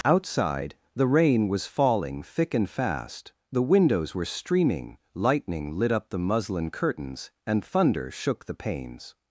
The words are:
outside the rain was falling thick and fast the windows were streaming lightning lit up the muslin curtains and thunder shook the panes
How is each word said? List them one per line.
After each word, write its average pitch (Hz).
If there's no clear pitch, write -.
outside 90
the 131
rain 131
was 95
falling 92
thick -
and 107
fast 76
the 127
windows 127
were 87
streaming 87
lightning 87
lit 113
up 110
the 95
muslin 90
curtains 69
and 107
thunder 101
shook -
the 87
panes 64